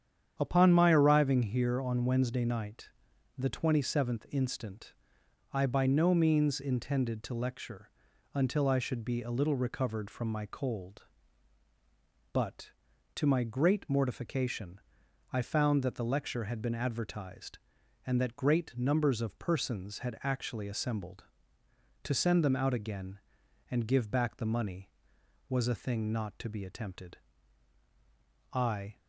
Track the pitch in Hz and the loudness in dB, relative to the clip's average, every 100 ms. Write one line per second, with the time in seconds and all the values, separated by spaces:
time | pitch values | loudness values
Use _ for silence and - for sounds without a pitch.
0 | _ _ _ - 143 170 180 175 175 160 | _ _ _ -6 0 6 8 8 8 8
1 | 143 147 135 131 107 120 123 123 131 123 | 8 6 4 2 2 0 0 0 0 0
2 | 123 127 123 123 120 117 104 110 - _ | 2 2 2 0 0 -2 -4 -10 -20 _
3 | _ _ _ - 127 - 165 156 131 151 | _ _ _ -6 -4 0 2 2 2 0
4 | 123 117 - 139 131 - 107 98 - _ | 0 -2 -4 -2 -2 -4 -10 -12 -18 _
5 | _ _ _ _ _ 139 139 135 135 139 | _ _ _ _ _ -2 0 2 2 4
6 | 175 175 160 151 151 131 143 127 - 139 | 4 4 4 4 2 0 -2 -2 0 -2
7 | 120 110 - 117 123 - - 98 - _ | 0 -4 -6 -4 -4 -6 -12 -14 -16 _
8 | _ _ _ 139 131 156 139 131 - 123 | _ _ _ -2 0 2 2 0 0 -4
9 | 113 120 120 120 147 135 123 - 127 110 | -2 -4 -2 0 0 0 -2 -2 -4 -2
10 | 104 - 113 110 104 - 135 107 92 - | -6 -6 -4 -4 -6 -6 -4 -4 -8 -16
11 | _ _ _ _ _ _ _ _ _ _ | _ _ _ _ _ _ _ _ _ _
12 | _ _ _ 131 104 - - _ _ _ | _ _ _ -2 -2 -6 -20 _ _ _
13 | _ - 147 131 117 127 165 208 - 139 | _ -2 2 2 0 2 2 2 0 0
14 | 131 - 120 135 127 - 92 92 _ _ | 0 -4 -6 -4 -4 -4 -10 -14 _ _
15 | _ _ _ 127 - 151 147 147 127 120 | _ _ _ -6 -2 0 2 2 0 -2
16 | 117 139 - 123 104 113 117 117 123 113 | -2 -2 -2 -6 -4 -4 -4 -2 -2 -4
17 | 110 110 92 92 - - _ _ _ _ | -6 -8 -12 -14 -16 -18 _ _ _ _
18 | - 123 123 - 131 165 165 120 127 156 | -2 0 0 0 2 2 0 -4 0 4
19 | 147 113 113 _ - 165 - 104 95 - | 2 2 -2 _ -2 -2 -2 -4 -6 -8
20 | 123 117 139 135 - 113 101 104 - 110 | -8 -6 -6 -6 -6 -6 -6 -6 -4 -4
21 | 87 92 _ _ _ _ _ _ _ _ | -6 -14 _ _ _ _ _ _ _ _
22 | - 139 175 175 151 131 135 123 104 101 | -4 0 4 4 4 2 0 0 -4 -6
23 | 92 101 _ _ _ _ _ 123 113 131 | -8 -12 _ _ _ _ _ -4 2 0
24 | 107 123 120 - 110 117 107 92 95 _ | 2 0 -2 -2 -2 -2 -2 -6 -14 _
25 | _ _ _ _ _ 127 117 117 - 117 | _ _ _ _ _ -2 0 -2 -2 -2
26 | 107 110 107 - 113 104 95 - 107 - | 0 -2 -4 -6 -8 -6 -8 -6 -8 -8
27 | 90 - _ _ _ _ _ _ _ _ | -14 -16 _ _ _ _ _ _ _ _
28 | _ _ _ _ _ 131 123 104 101 - | _ _ _ _ _ -2 0 -2 -8 -12